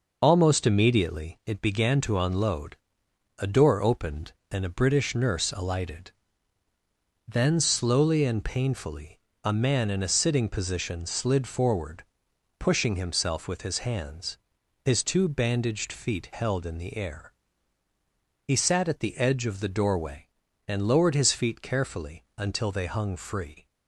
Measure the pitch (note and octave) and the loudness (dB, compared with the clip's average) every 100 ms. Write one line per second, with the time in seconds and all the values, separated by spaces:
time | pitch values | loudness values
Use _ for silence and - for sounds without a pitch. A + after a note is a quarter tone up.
0 | _ _ C3+ F3 D#3+ C#3+ A#2 G2+ A2+ A#2+ | _ _ 4 6 6 6 4 6 6 4
1 | E2 D#2+ D#2+ - - G#2+ A2 G#2 A2+ C#3 | 0 -4 -10 -12 -8 -2 -2 0 2 2
2 | - G2+ F2+ F#2 G#2+ D#2 D2+ - _ _ | 2 0 2 0 0 -2 -6 -18 _ _
3 | _ _ _ - G2 A#2 D3 G2+ G#2 A#2+ | _ _ _ -8 0 6 6 6 2 0
4 | E2 D2+ E2 _ _ G2 F#2 - C3 C#3+ | -4 -8 -12 _ _ -6 -6 0 2 2
5 | - A#2+ B2+ E2 - G2 F#2 F#2 F2+ F2 | 0 -2 0 0 -4 -4 -4 -4 -4 -10
6 | F#2 _ _ _ _ _ _ _ _ _ | -18 _ _ _ _ _ _ _ _ _
7 | _ _ - A#2+ C3+ E3 - - A#2+ B2+ | _ _ -4 2 2 4 2 0 2 4
8 | D#3 D#3 C#3 A2 - C3 C3 B2+ - D2+ | 4 2 2 0 -2 -2 -2 -2 -6 -12
9 | D2+ - _ _ G#2 G#2+ B2+ C#3 G#2+ G2 | -14 -20 _ _ -2 0 2 2 0 0
10 | F#2 - E3 C#3+ A2 - F2+ F2+ - F2 | 0 0 2 2 0 -2 -2 -4 -4 -8
11 | E2+ - B2 C3+ A#2+ - B2+ G2 D2+ D#2+ | -6 -4 0 0 0 0 0 0 -4 -14
12 | - _ _ _ _ _ - - B2 F#2 | -20 _ _ _ _ _ 2 2 0 -2
13 | F2+ - F2+ D#2+ - F2+ F#2+ - A#2+ A2 | -2 -2 -2 -4 -6 -6 -6 -4 -4 -4
14 | D2 D#2+ - - _ _ _ _ - A2+ | -6 -10 -12 -12 _ _ _ _ 0 2
15 | - F3+ F#3 C#3 A#2 A#2+ A#2 A2 - - | 2 2 2 0 0 0 0 -4 -8 -6
16 | - F#2+ - - A#2 F#2+ E2+ E2 F2 A2 | -4 -4 -6 -4 -2 -2 -4 -8 -8 -6
17 | F#2 C#2+ - _ _ _ _ _ _ _ | -8 -8 -18 _ _ _ _ _ _ _
18 | _ _ _ _ - C3+ - F3+ E3+ D3 | _ _ _ _ -2 0 2 2 0 -2
19 | G#2+ - B2 C3 A#2+ G2 G2+ F#2+ G2+ F#2 | -4 0 0 0 -2 -4 -4 0 2 0
20 | D#2 D2 _ _ _ _ - G2+ G2+ C#3+ | -2 -10 _ _ _ _ -6 -2 2 4
21 | F3 D3 B2+ - A#2+ - - C3 C3 - | 4 4 2 2 -2 -4 -4 -4 -2 -6
22 | D2+ F2 _ - G2+ - G#2+ G2 F2 A2 | -10 -14 _ -6 -4 -2 -2 -2 -4 -4
23 | G#2 F2+ - G2+ D#2 - _ _ | -4 -6 -6 -8 -8 -14 _ _